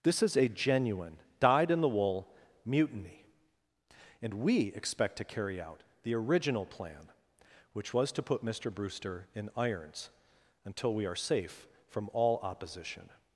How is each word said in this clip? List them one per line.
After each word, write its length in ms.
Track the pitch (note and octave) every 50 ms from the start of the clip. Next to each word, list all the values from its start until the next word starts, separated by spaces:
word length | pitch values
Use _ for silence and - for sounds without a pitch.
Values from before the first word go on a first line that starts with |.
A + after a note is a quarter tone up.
| -
"This 200 | D#3+ F3 - A3+
is 120 | G3+ -
a 140 | C3+ C3 A#2+
genuine, 680 | G2+ - - C#3 C3 C3 C3 A#2 G2+ F#2 E2+ E2 D#2+ - - _ _ _
dyed 300 | C3+ B2 B2+ D3 E3 E3+
in 120 | E3+ E3+
the 80 | D#3+ C#3
wool 380 | A2 G#2 G2+ G2 F#2 F#2+ F#2+ - - - - _ _ _ _
mutiny 640 | A2+ C3 D3+ D#3 - - G#2 F2+ F2 - - - _ _ _ _ _ _ _ _ _ _ _ _ _ - - - - - _
and 140 | A#2+ A2 -
we 320 | G#2 B2 G3 B3 G#3+ A#2 G2+ -
expect 420 | A2 - - - - A2+ G2+ -
to 80 | - -
carry 360 | - - A#2 G#2 G2 F#2+ F2+
out 220 | E2 D#2+ D#2+ - - _ _ _ _
the 100 | A#2 A#2
original 500 | A2+ A2 A#2+ E3+ F3 - D3 B2+ G#2+ F#2
plan, 440 | - - - F#2+ E2 D#2 D2+ D2+ - - _ _ _ _ _ - - - - _ _ _
which 180 | G#2+ - -
was 200 | - A#2+ C3+ C#3+
to 100 | - -
put 220 | - - C3+ A2+ A#2
Mister 260 | A2+ A2 - - A#2+
Brewster 580 | F#2 G2+ G2+ F#2 - - - G2 F2+ F2+ F#2+ _ _
in 160 | A2 G#2 G#2+ -
irons, 540 | A#2 A#2+ A#2+ G#2 F2 D#2 D2+ - - - - _ _ _ _ _ _ _ _ _ _ _
until 300 | G2 F#2 - - A#2+ A2
we 140 | G#2+ G#2
are 80 | F#2 F2
safe 520 | - - - D#3+ A2+ F2+ E2 - - - - - _ _
from 220 | _ - A2 G#2 G2+ -
all 260 | A#2 A#2 A#2 A#2 A#2 -
opposition." 680 | F#2+ F#2 - F#2 E2+ - F#2 E2 - - - E2+ E2+ - _ _ _ _